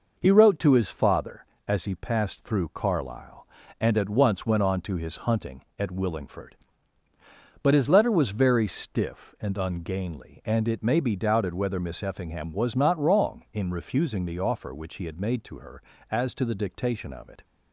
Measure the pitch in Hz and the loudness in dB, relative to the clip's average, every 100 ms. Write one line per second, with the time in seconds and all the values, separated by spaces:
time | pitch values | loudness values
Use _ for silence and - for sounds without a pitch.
0 | _ _ 190 196 220 170 151 123 110 - | _ _ 6 8 8 6 6 6 4 2
1 | 107 87 - - _ _ - 104 - 92 | 2 2 0 -16 _ _ -2 -2 -2 -6
2 | - 113 104 - - 107 82 - 101 87 | -2 0 -2 -6 -2 -2 -2 -2 -2 -2
3 | 65 60 - - - - - - 113 110 | -4 -12 -16 -20 -20 -20 -20 -2 2 2
4 | 101 107 127 101 113 110 98 95 - 90 | 2 4 4 2 0 2 2 0 -2 -4
5 | 82 - - 113 - 64 _ - 101 92 | -4 -4 -2 -2 -4 -14 _ -6 -6 -2
6 | 92 78 71 - 60 _ _ _ _ _ | -2 -4 -10 -14 -18 _ _ _ _ _
7 | _ _ - - - - 139 143 123 185 | _ _ -20 -20 -20 -2 2 2 6 4
8 | 233 202 117 104 131 120 107 - - - | 6 2 0 2 4 4 0 -4 -6 -4
9 | 82 - - _ 104 98 92 87 82 95 | -4 -6 -20 _ -6 -2 -2 -2 -4 -4
10 | 90 82 - - - 113 110 113 110 156 | -4 -8 -14 -12 -2 0 0 -2 0 0
11 | 131 98 107 113 95 87 98 92 87 82 | 0 -2 0 0 0 -2 -2 -2 -4 -4
12 | 98 - 85 82 80 85 120 120 147 175 | -6 -6 -8 -6 -6 -4 -2 0 0 0
13 | 147 202 - - _ 107 92 87 - 131 | 0 2 0 -6 _ -4 -4 -4 -4 -2
14 | 165 104 87 87 98 - - 69 80 - | -2 -2 -4 -4 -4 -4 -8 -10 -12 -8
15 | 82 80 104 127 - 64 65 64 _ - | -8 -6 -4 -4 -6 -14 -14 -18 _ -20
16 | - 113 127 - 120 104 98 - 123 120 | -6 -2 -2 -2 -4 -2 -4 -4 -4 -4
17 | 87 62 57 - _ _ _ | -8 -12 -16 -20 _ _ _